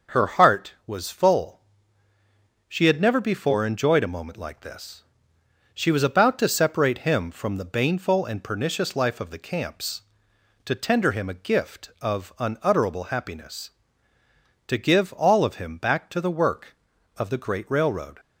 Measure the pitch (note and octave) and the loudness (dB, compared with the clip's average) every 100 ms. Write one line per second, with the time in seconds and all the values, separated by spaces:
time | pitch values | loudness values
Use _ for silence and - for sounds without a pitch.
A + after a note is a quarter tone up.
0 | - C3 G2+ - F3 G2+ - _ - G2+ | 0 0 0 6 6 6 -4 _ -12 -10
1 | - - F#3 D#3 E2 _ _ _ _ _ | -10 2 4 4 -2 _ _ _ _ _
2 | _ _ _ _ _ _ _ - E3 D3+ | _ _ _ _ _ _ _ 2 2 4
3 | G#3 B3+ A3 G3 D3 G#2 A2 A2 C#3+ D#3+ | 2 2 -2 -2 0 2 0 0 2 2
4 | G2+ F2 E2 - D2+ - D#2 - - - | 2 -6 -10 -10 -12 -12 -16 -16 -18 -20
5 | _ _ _ _ _ _ _ - E3 D3 | _ _ _ _ _ _ _ -4 0 2
6 | C#3 F#3 A#3 B3+ G#3+ - D#3+ - C#3 A#2+ | 4 4 4 4 -2 2 0 2 0 0
7 | D#3 C3+ E2+ - A2 G2 F2+ A#2 C3+ F3+ | 0 0 -2 -6 -6 -6 -4 -2 0 0
8 | - F#3+ A#2 G#2 - G#2 D3+ - F#3 C#3 | 0 0 0 -8 -6 -6 -4 -4 -4 0
9 | B2 - F2+ E2 - F3 F2+ - - - | -2 -2 -12 -12 -8 -6 -6 -8 -12 -12
10 | _ _ _ _ _ _ - B2+ - A#3+ | _ _ _ _ _ _ -8 -6 0 0
11 | F3+ A2 F#2+ F#2 - G#3+ - - - _ | 2 -2 -6 -10 -2 -2 -2 -16 -20 _
12 | A2+ G2+ F#2+ - A2+ A2 F3+ G3 G#2 F2 | -4 -4 -6 -6 -6 -2 0 2 0 -2
13 | F2 B2+ - - - - - _ _ _ | -6 -6 -6 -14 -14 -16 -16 _ _ _
14 | _ _ _ _ _ _ - A#2+ - F3+ | _ _ _ _ _ _ -6 -4 2 2
15 | F#3 - E3 G#3+ B2+ - E2+ D#2+ A#2 C3 | 2 0 4 4 2 -2 -12 -6 -2 -2
16 | _ F3 F3+ D#3+ D3+ - - _ _ _ | _ -6 -4 0 0 0 -14 _ _ _
17 | _ - G2+ B2+ - G2 - C#3 D#3 F#2 | _ -8 -6 -4 -4 -4 -2 0 0 -2
18 | C#2+ D2 _ _ | -8 -18 _ _